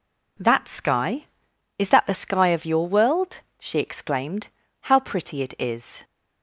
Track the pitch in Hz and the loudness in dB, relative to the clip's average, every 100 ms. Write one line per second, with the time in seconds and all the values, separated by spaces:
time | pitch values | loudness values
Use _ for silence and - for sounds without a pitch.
0 | _ _ _ _ 196 - - - - 127 | _ _ _ _ 2 2 0 -2 0 0
1 | 135 269 _ _ _ _ _ - 196 - | 0 -6 _ _ _ _ _ -6 4 4
2 | - 185 - 185 180 165 160 160 175 202 | 4 -4 -2 2 2 2 0 0 2 2
3 | 233 339 370 - _ _ - 156 - - | 4 2 -2 -8 _ _ -4 -4 -2 -6
4 | - 135 139 202 - _ _ _ - 269 | -4 -4 -4 -8 -10 _ _ _ 2 2
5 | - 190 - 139 131 - 123 117 - - | 2 -6 -4 -6 -6 -4 -6 -4 -6 -8
6 | - _ _ _ | -12 _ _ _